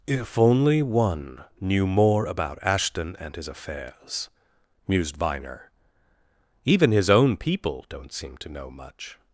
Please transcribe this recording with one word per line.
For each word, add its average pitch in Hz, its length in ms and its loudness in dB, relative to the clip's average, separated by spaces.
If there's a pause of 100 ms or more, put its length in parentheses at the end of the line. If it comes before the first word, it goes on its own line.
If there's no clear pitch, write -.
"If 131 300 -2
only 135 440 4
one 95 600 -2 (160)
knew 98 260 2
more 104 420 4
about 78 360 -6
Ashton 92 580 -2
and 78 160 -10
his 73 120 -10
affairs!" - 840 -10 (580)
mused 82 300 0
Viner. 69 540 -6 (920)
"Even 175 260 4
his 101 180 4
own 117 280 6
people 80 540 -4
don't 67 240 -12
seem 67 240 -12
to - 120 -14
know 69 200 -12
much." - 480 -18 (160)